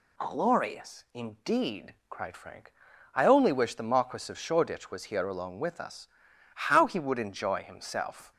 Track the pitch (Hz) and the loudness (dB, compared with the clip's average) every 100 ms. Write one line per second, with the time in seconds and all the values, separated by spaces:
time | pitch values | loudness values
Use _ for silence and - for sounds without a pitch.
0 | _ _ - 131 208 233 107 - - - | _ _ -6 0 4 4 2 -6 -16 -20
1 | _ 120 117 107 - 233 190 98 - - | _ -10 -10 -8 -2 -2 -2 -6 -14 -20
2 | _ - 92 - - - - _ - - | _ -10 -10 -10 -18 -18 -20 _ -20 -20
3 | - 131 160 285 240 131 117 - 113 127 | -6 4 6 8 6 4 0 -2 2 2
4 | 123 113 - 95 - 165 131 85 - 95 | 2 -8 -10 -12 0 0 0 -4 -10 -12
5 | - 101 95 92 92 92 165 - - - | -4 -2 -2 -4 -8 -6 -8 -8 -14 -14
6 | - _ _ _ _ - - 147 294 190 | -20 _ _ _ _ -8 4 6 6 0
7 | 135 123 104 95 104 92 92 92 - 107 | -2 -2 -2 -2 -2 -2 -6 -14 -8 -6
8 | - - - | -6 -8 -20